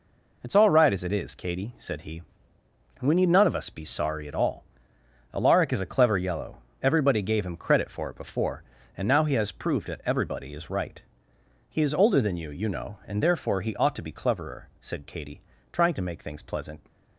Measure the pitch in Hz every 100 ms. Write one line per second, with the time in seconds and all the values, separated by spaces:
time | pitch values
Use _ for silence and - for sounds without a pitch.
0 | _ _ _ _ 120 202 214 156 151 95
1 | 90 98 78 - 92 87 110 - - 76
2 | 78 82 - _ _ _ _ _ _ _
3 | 127 175 180 180 208 85 - - 78 -
4 | 78 78 73 82 113 - _ _ _ _
5 | _ _ _ - 120 175 160 107 92 -
6 | 123 98 90 82 65 - _ _ 139 156
7 | 139 117 98 110 90 85 - 143 - -
8 | 76 - - - 92 - - - - -
9 | 101 143 156 127 107 - 175 131 - 78
10 | - 131 85 69 67 73 - 95 - -
11 | _ _ _ _ _ _ _ - 147 143
12 | 220 170 104 87 80 73 107 71 60 101
13 | - 104 156 170 - 98 104 - 143 -
14 | 80 - 127 101 78 60 - _ - 80
15 | 71 87 73 73 _ _ _ - 170 139
16 | 90 82 78 73 - 78 73 76 _ _
17 | _